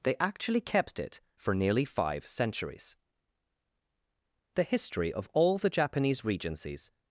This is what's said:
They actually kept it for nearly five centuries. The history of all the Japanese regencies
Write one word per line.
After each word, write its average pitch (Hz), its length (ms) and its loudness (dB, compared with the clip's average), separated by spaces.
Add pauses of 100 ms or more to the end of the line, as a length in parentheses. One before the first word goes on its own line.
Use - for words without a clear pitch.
They 131 160 0
actually 226 420 -2
kept - 380 -2
it - 220 -8 (140)
for - 180 0
nearly 98 320 4
five 76 420 -2
centuries. - 720 -4 (1600)
The 180 80 4
history 92 500 0
of 101 200 -6
all 180 240 4
the 196 120 0
Japanese 139 560 0
regencies 80 680 -4 (180)